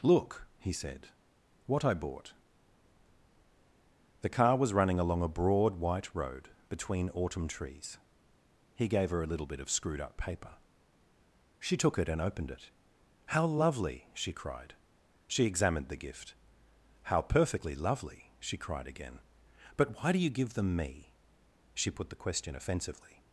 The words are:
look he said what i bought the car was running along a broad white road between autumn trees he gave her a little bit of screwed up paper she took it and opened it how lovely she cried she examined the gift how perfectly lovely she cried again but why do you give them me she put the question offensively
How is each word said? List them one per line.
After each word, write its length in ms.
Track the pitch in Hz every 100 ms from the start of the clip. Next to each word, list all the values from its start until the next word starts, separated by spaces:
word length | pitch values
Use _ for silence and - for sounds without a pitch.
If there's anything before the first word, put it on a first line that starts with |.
look 440 | 131 175 - - - _
he 160 | 95
said 360 | - 73 67 - _ _ _ _ _
what 200 | - 143
i 80 | 139
bought 400 | 90 76 65 - - _ _ _ _ _ _ _ _ _ _ _ _ _ _ _ _ _ _
the 80 | 110
car 280 | - 120 131
was 160 | 135
running 260 | 98 95 90
along 220 | 87 87
a 60 | 85
broad 480 | 80 90 101 107
white 380 | 90 85 90 -
road 340 | 87 67 65 - - _
between 400 | 95 - 92 90
autumn 380 | 87 90 - 80
trees 500 | - 69 76 - - _ _ _ _ _ _ _
he 140 | - 113
gave 220 | 104 92
her 120 | 85
a 60 | 80
little 180 | 80
bit 140 | 71 69
of 100 | 69
screwed 300 | - 87 73
up 160 | 69
paper 440 | - - 82 - - _ _ _ _ _ _ _ _ _ _
she 160 | -
took 240 | 180 156 -
it 80 | 85
and 140 | 80
opened 280 | 92 92 69
it 220 | 64 - _ _ _ _ _ -
how 180 | 156
lovely 640 | 165 151 165 131 85 64 -
she 200 | - -
cried 420 | - - 64 - - _ _ _ _ _
she 180 | -
examined 440 | 113 92 98 80 67
the 140 | -
gift 300 | 69 - - - - _ - _ _ -
how 180 | - 90
perfectly 540 | - 147 165 - 82
lovely 560 | 69 85 131 73 - - _
she 180 | - -
cried 300 | - 73 65
again 340 | - 64 64 - - - - - -
but 260 | 139 110
why 80 | 156
do 80 | 185
you 100 | 170
give 240 | 120 123
them 240 | - 98 87
me 400 | 71 71 - _ _ _ _ _ _
she 180 | - 104
put 180 | - 90
the 160 | -
question 300 | 98 85 -
offensively 680 | 65 - 90 - 73 - - _